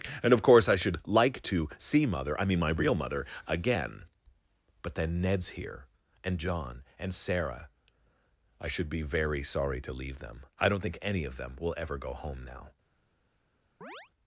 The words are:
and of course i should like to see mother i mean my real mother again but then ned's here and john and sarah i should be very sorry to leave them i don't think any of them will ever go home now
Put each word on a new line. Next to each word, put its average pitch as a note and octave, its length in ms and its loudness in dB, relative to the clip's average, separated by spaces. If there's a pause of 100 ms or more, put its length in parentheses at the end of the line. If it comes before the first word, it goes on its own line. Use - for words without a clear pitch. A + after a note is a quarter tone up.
(200)
and A#2+ 120 8
of A2+ 80 6
course A#2 260 10
i G#2+ 80 6
should F2+ 320 0
like A#2 360 4
to E2 340 0
see D3+ 280 2
mother D2 340 -2
i G2 60 0
mean F#2+ 140 2
my D#2+ 120 2
real D#2+ 240 2
mother C#2 300 -4 (220)
again D#2 580 -2 (760)
but - 140 -8
then E2+ 260 0
ned's F#2 280 2
here - 380 -10 (360)
and F#2 160 -2
john C#2+ 440 -4 (140)
and F#2 160 -4
sarah D#2+ 560 0 (920)
i D#2+ 100 -6
should E2 180 -2
be D#2+ 140 -4
very D2+ 420 -2
sorry C#2 380 -2
to C2 120 -10
leave C2 260 -10
them A#1 240 -14 (140)
i F#2+ 120 2
don't G2+ 120 0
think G#2+ 200 -6
any G2 240 -2
of B1+ 100 -8
them B1+ 240 -10
will E2 180 -2
ever D2+ 200 -6
go C2 160 -8
home C2 320 -10
now B1 260 -16 (1600)